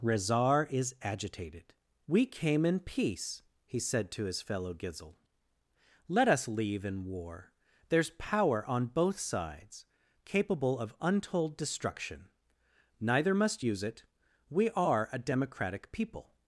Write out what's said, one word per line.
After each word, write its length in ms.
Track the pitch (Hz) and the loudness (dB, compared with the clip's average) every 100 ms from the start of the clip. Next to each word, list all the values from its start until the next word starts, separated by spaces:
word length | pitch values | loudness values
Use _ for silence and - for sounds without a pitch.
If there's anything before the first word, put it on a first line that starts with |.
Rezar 640 | 117 110 95 117 127 143 | 2 2 2 2 4 4
is 300 | 151 131 127 - | 2 -2 -2 -4
agitated. 720 | 104 101 101 - 82 82 - _ _ _ - | -6 -6 -8 -8 -10 -12 -20 _ _ _ 0
"We 180 | 185 | 2
came 400 | 254 - 165 151 | 2 0 2 4
in 140 | 165 185 | 2 0
peace," 640 | - - 175 - - - _ _ | -2 -2 -2 -2 -8 -12 _ _
he 140 | _ 120 | _ -4
said 320 | - 123 98 | -2 -2 -2
to 140 | - | -4
his 160 | 101 90 | -4 -4
fellow 320 | - 101 92 | -4 -4 -4
Gizl. 420 | 85 92 78 78 - _ _ _ _ _ _ _ _ - | -6 -8 -8 -16 -20 _ _ _ _ _ _ _ _ -2
"Let 200 | 185 254 | 4 6
us 200 | 143 - | 4 2
leave 360 | 110 107 101 | -2 0 0
in 220 | 101 95 | -2 -4
war. 480 | 92 92 85 85 - _ _ _ _ | -6 -8 -8 -12 -18 _ _ _ _
There's 200 | 165 160 | 2 2
power 540 | - - 208 185 110 | -6 -2 2 4 2
on 220 | 120 123 120 | 0 0 0
both 320 | 165 180 196 | 2 2 0
sides, 680 | - 101 82 76 101 - - _ _ _ | -4 -2 -4 -8 -16 -20 -20 _ _ _
capable 540 | - 196 202 175 131 131 | -2 -2 0 0 0 0
of 160 | 110 - | -4 -2
untold 560 | 165 202 - 180 160 151 | 0 0 0 0 0 -2
destruction. 720 | 147 - 101 - - 78 90 _ _ _ _ _ _ _ | -6 -2 -4 -4 -10 -12 -16 _ _ _ _ _ _ _
Neither 340 | 107 131 170 | 2 4 4
must 320 | 196 214 - | 4 2 2
use 200 | 120 98 | -2 0
it. 220 | 104 - _ _ _ _ _ | -4 -8 _ _ _ _ _
We 220 | 156 226 | 0 0
are 380 | 196 175 113 110 | 2 2 2 0
a 60 | 131 | -4
democratic 720 | 123 131 131 - 95 95 - | -2 0 -2 -4 -4 -4 -10
people. 440 | - 220 - - _ | -6 -6 -6 -16 _